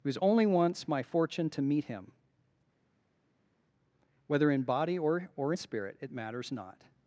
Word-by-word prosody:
It - - -6
was 140 - -1
only 215 +3 +6
once 175 -2 +2
my 145 -4 -1
fortune 165 +1 0
to 150 -1 -6
meet 145 +1 +1
him, 105 -6 -11 2.1
whether 150 +1 +4
in 135 -2 +2
body 155 +8 0
or 175 +3 0
or 140 +3 -1
in 170 - 0
spirit 110 - -7
it 135 - -10
matters 120 +1 -8
not. 105 -8 -11
145 Hz, 160 wpm, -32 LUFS, 130-170 Hz, 2.1 s, only